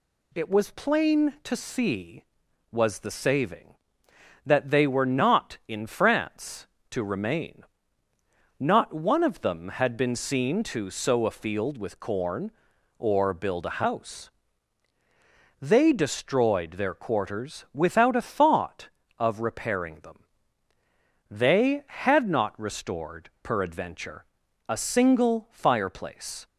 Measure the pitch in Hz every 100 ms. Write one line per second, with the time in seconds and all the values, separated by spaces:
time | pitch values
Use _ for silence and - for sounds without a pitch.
0 | _ _ _ - 156 196 202 - - 302
1 | 311 302 294 - - 247 - - 226 104
2 | 85 117 _ _ _ _ _ 113 110 98
3 | 107 - 139 139 110 82 - _ _ _
4 | _ _ - _ 135 143 135 143 147 131
5 | 131 131 214 220 - - - 110 110 -
6 | 208 202 82 - - - - _ _ 131
7 | 101 98 104 160 - - - _ _ _
8 | _ _ _ _ _ _ 139 214 - 160
9 | 165 311 330 175 104 82 87 - 127 117
10 | 123 120 - 131 127 190 226 120 95 -
11 | - 120 107 - 110 107 120 131 95 -
12 | - 98 87 98 214 _ _ _ _ _
13 | 113 101 98 85 101 87 87 - 240 240
14 | - - - _ _ _ _ _ _ _
15 | _ _ _ _ _ _ 135 226 320 254
16 | 143 - - 135 113 95 82 92 98 -
17 | - 107 95 101 135 - - 131 175 220
18 | 247 247 - - 302 196 85 - - _
19 | _ _ 117 107 113 - 120 98 85 78
20 | 87 76 _ _ _ _ _ _ _ _
21 | _ _ _ 104 123 185 262 285 - -
22 | - 302 226 147 107 - 107 - - 87
23 | 78 82 - _ - 110 92 85 87 82
24 | 90 78 _ _ _ _ - 110 - 247
25 | 254 254 240 226 - _ 151 120 95 -
26 | 80 - - - -